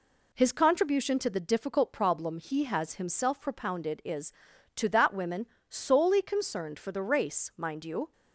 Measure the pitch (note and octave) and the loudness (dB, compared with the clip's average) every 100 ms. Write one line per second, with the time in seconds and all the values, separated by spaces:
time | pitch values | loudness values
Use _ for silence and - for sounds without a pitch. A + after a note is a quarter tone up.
0 | _ _ _ - B3 - D#4+ F4 D4+ C#4 | _ _ _ 2 2 6 4 4 2 0
1 | - C4 B3 F#3+ E3+ A3 C4 - B3 - | 0 0 0 -4 0 -2 0 0 0 2
2 | G3 E3 D#3+ E3 - C#4 C#4 F3+ D#3+ - | 0 2 -2 -6 -4 -2 0 -2 -2 -6
3 | F3+ - B3+ C#4+ - - G#3 F3+ D#3 D#3 | -6 0 -2 0 -6 -6 -6 -4 -4 -6
4 | - D3+ D3+ _ - - _ - G#3 A3 | -6 -6 -8 _ -20 -20 _ -4 2 4
5 | C4 G3 F3 F3+ A#3 _ _ - - C4+ | 4 0 -4 -4 -6 _ _ -14 4 4
6 | F4 G4+ - G#4 G4 F#3+ D#3 D3+ G3 F#3+ | 6 2 2 -4 -2 -6 -6 -8 -6 -6
7 | G3 C#4+ D#3 - - - E3 D#3 D#3+ E3+ | 0 0 0 -6 -10 -8 -8 -6 -6 -6
8 | D#4+ _ _ | -6 _ _